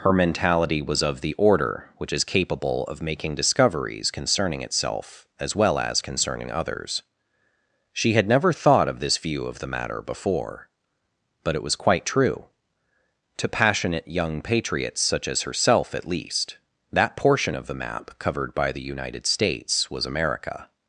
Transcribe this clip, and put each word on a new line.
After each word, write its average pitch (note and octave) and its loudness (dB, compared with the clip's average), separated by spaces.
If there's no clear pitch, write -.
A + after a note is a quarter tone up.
Her F#2+ 4
mentality E2+ 4
was C#2+ 0
of C#2+ -2
the D2+ -4
order D#2 2
which - -8
is D2 -2
capable C#2 -2
of D2+ -8
making D#2+ -4
discoveries C2+ 0
concerning D2+ -2
itself - -6
as C#2+ -4
well F#2+ 4
as A#1 -2
concerning B1 -4
others. A#1+ -6
She A2+ 2
had G#2 4
never C#3+ 4
thought B2+ 6
of C2 -6
this C#2 0
view C#2+ -4
of B1+ -6
the C#2+ -6
matter A#1+ -6
before, B1 -4
but E2 2
it D2 -2
was - -4
quite - 4
true. B2+ 0
To - -4
passionate G2+ 2
young D#2+ -2
patriots D#2 -2
such - 0
as C2+ -2
herself F#2+ 2
at - -6
least, - -4
that G2 2
portion C#3 2
of B1+ -8
the C#2 -6
map A#1 -8
covered C#2 -2
by C#2 0
the C#2 -8
United C2 -8
States - -2
was B1 -6
America. C#2+ -4